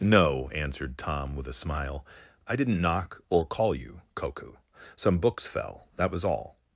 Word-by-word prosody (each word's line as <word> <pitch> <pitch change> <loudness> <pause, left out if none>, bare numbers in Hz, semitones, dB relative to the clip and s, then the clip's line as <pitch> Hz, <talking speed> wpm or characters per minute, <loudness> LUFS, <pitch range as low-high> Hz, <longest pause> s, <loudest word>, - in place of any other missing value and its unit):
"No," 85 -11 +6
answered 70 -4 -4
Tom 70 -2 -4
with 70 -2 -8
a 65 - -7
smile, 70 -1 -2 0.4
"I 115 - +1
didn't 120 -9 +2
knock 85 +1 0
or 85 -1 +5
call - - +2
you, 60 -2 -12
Koku. - - -6 0.4
Some 90 - +4
books 120 +7 +2
fell, - - -6
that 95 +1 +2
was 90 -2 -3
all." - - -1
80 Hz, 170 wpm, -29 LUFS, 70-90 Hz, 0.4 s, No